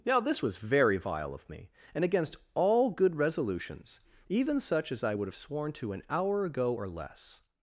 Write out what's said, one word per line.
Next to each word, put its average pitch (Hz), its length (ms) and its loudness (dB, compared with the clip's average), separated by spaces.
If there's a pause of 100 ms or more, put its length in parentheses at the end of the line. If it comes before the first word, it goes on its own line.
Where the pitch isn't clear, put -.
Now 254 160 4
this 262 220 0
was 107 160 0
very 110 400 4
vile 76 360 -4
of 67 140 -14
me, 80 220 -14 (240)
and 156 100 0
against 175 340 0 (180)
all 226 340 4
good 185 260 4
resolutions, 147 840 -2 (280)
even 269 320 2
such 156 320 -2
as 123 120 -4
I 107 100 0
would 101 180 -2
have 95 80 -8
sworn 147 400 -6
to 107 180 -6
an 95 180 -6
hour 196 340 0
ago 127 300 0
or 101 160 -4
less. - 560 -12 (180)